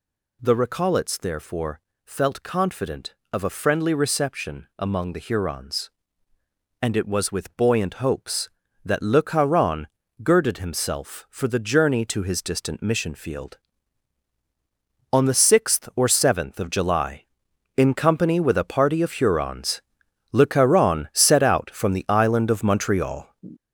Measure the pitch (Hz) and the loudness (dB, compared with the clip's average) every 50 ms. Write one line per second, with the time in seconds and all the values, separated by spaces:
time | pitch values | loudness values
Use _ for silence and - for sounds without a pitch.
0 | _ _ _ _ _ _ _ _ 120 120 117 117 123 - - - 175 190 170 107 | _ _ _ _ _ _ _ _ 0 0 2 2 0 -4 -2 -2 -2 0 0 0
1 | - - - - - 92 80 78 - - 90 85 80 78 76 _ _ _ _ _ | -2 -4 -8 -6 -6 -6 -6 -6 -8 -8 -8 -6 -6 -6 -8 _ _ _ _ _
2 | _ - - - 139 139 127 - _ - - 180 190 190 - - 101 82 76 69 | _ -16 -4 -2 -2 -2 -2 -6 _ -8 -4 -2 -2 -2 -4 -8 -8 -8 -8 -12
3 | 64 - _ _ _ _ - 104 95 92 - - - 147 151 160 160 165 160 143 | -12 -18 _ _ _ _ -8 -6 -6 -6 -8 -2 0 0 0 2 0 -2 0 0
4 | 147 135 - - 143 135 - - - - 73 71 71 _ _ - 98 98 98 92 | 0 -2 0 -2 -2 -4 -4 -10 -10 -10 -12 -14 -16 _ _ -6 -4 -2 -2 -2
5 | 87 90 82 82 - - 117 107 95 85 71 65 65 73 - - - - _ _ | -4 -6 -8 -10 -6 -4 -2 -2 -2 -4 -6 -8 -12 -10 -10 -10 -10 -10 _ _
6 | _ _ _ _ _ _ _ _ _ _ _ _ _ _ _ _ - 120 107 110 | _ _ _ _ _ _ _ _ _ _ _ _ _ _ _ _ -4 0 0 -2
7 | 92 101 101 101 98 - 101 95 - - _ - 120 120 120 113 98 90 - - | -2 0 -2 -2 -2 -2 -4 -6 -8 -8 _ 2 2 4 4 2 0 -2 -4 -2
8 | 123 135 104 - _ - - - - - _ _ _ _ _ _ _ 98 101 - | -2 -2 -2 -2 _ -8 -6 -6 -6 -8 _ _ _ _ _ _ _ -4 -4 -2
9 | 101 104 113 151 156 - - 160 147 139 160 175 131 87 78 78 76 _ _ _ | 0 2 2 2 2 2 0 0 0 2 2 2 2 2 -2 -4 -8 _ _ _
10 | _ _ _ - 107 147 170 180 156 127 92 - 92 87 80 - - - 78 71 | _ _ _ -6 0 2 2 4 4 0 -4 -4 -8 -6 -6 -6 -4 -4 -6 -6
11 | 71 - - - - _ _ - 139 120 117 117 107 104 127 156 160 147 135 117 | -8 -14 -18 -20 -20 _ _ -6 -4 -2 -2 -2 -2 2 2 2 4 4 2 0
12 | 113 - - 107 90 95 90 - _ - 85 - - 87 80 - - 104 113 - | -2 -2 -4 -4 -2 -2 -4 -4 _ -6 -8 -6 -4 -6 -6 -4 -4 -4 -2 -2
13 | - 85 73 - - 82 73 69 67 65 - _ _ _ _ _ _ _ _ _ | -4 -8 -10 -10 -12 -10 -10 -10 -10 -12 -18 _ _ _ _ _ _ _ _ _
14 | _ _ _ _ _ _ _ _ _ _ _ _ _ _ _ _ _ _ _ _ | _ _ _ _ _ _ _ _ _ _ _ _ _ _ _ _ _ _ _ _
15 | _ _ - 131 131 135 131 - - - 220 226 _ - - - - - _ 123 | _ _ 2 4 4 4 2 2 4 6 6 4 _ 0 -4 -4 -4 -6 _ 0
16 | 127 120 - - - 139 110 90 76 69 - - 92 80 - 98 87 90 87 80 | 2 2 2 4 4 2 2 2 -4 -6 -6 -8 -8 -4 -2 -2 0 2 0 0
17 | 71 67 71 - _ _ _ _ _ _ _ _ _ _ _ - 131 135 131 - | 0 -4 -8 -16 _ _ _ _ _ _ _ _ _ _ _ 4 4 4 4 4
18 | - 160 160 147 175 160 165 175 170 135 98 92 87 - - 135 139 156 160 160 | 2 2 2 2 0 0 0 2 2 2 2 2 -2 -2 0 0 2 2 2 0
19 | 170 165 - - 135 107 87 78 71 65 65 64 64 - - - _ _ _ _ | -2 -4 -2 0 2 2 2 2 -2 -4 -8 -8 -8 -8 -8 -8 _ _ _ _
20 | _ _ _ _ _ _ - 113 143 - - 143 131 123 165 190 143 95 82 78 | _ _ _ _ _ _ 2 2 2 4 4 2 4 6 6 4 4 4 2 0
21 | 73 - _ - - - 156 143 139 123 90 80 - - - - - 101 92 95 | -4 -6 _ 0 4 4 4 4 6 4 2 2 0 -6 -8 -2 -2 0 0 0
22 | - - 104 107 113 113 117 117 113 113 113 104 - 104 98 101 - - 104 92 | 0 2 2 4 4 4 2 2 2 0 0 0 2 2 2 2 2 0 0 0
23 | 76 65 67 69 - _ _ _ - - - _ _ _ | 0 -2 -6 -10 -12 _ _ _ -20 -20 -20 _ _ _